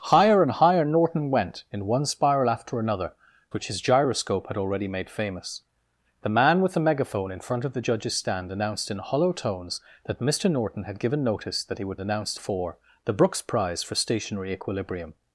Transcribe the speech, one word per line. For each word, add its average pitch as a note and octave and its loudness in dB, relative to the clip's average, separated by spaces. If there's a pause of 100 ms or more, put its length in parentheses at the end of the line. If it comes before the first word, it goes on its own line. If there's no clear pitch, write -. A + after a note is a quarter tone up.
Higher G3 8
and C#3+ 4
higher E3+ 6
Norton D#3 2
went A#2 0
in G2+ -6
one B2+ 0
spiral C#3 2
after A#2 -4
another, G#2 -2 (400)
which - -6
his F#2+ -6
gyroscope B2 2
had - -6
already G2 -2
made F#2+ -6
famous. G2 -8 (640)
The G#2+ -2
man C#3 4
with F#3 2
the E3+ 0
megaphone C3+ 0
in F#2 -10
front B2 -4
of C3+ -6
the B2 -2
judge's A2+ -2
stand F#2 -4
announced G#2 -4
in G#2 -4
hollow D3 0
tones F#2 -6 (260)
that - -4
Mister D3 0
Norton A2 0
had F#2+ -10
given C#3 0
notice G#2 -4
that - -6
he G2 -6
would F#2+ -6
announced G#2 -4
for F2+ -6 (260)
the A#2 -2
Brooks E3 2
Prize F#2 -2
for - -8
stationary G2 -2
equilibrium. F#2 -6 (220)